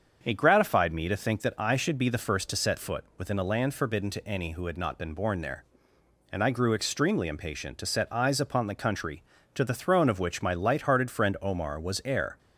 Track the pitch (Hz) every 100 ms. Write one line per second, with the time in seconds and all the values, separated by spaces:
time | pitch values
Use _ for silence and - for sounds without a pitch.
0 | _ _ - 104 151 202 202 104 87 82
1 | 82 101 - 107 127 - 107 131 - 139
2 | 123 117 - 98 - - 107 90 - 78
3 | - - 92 101 92 110 135 - 131 107
4 | 101 - - 98 85 80 87 82 85 69
5 | 82 80 110 95 71 - _ _ _ _
6 | _ _ _ 95 113 123 120 110 - -
7 | 156 208 85 76 82 73 73 - 90 117
8 | 101 117 131 135 143 127 104 101 117 98
9 | 82 73 _ - _ - 131 123 - 185
10 | 143 95 90 - 95 87 104 147 - 127
11 | 123 - 101 95 98 90 76 76 85 98
12 | - 123 57 - _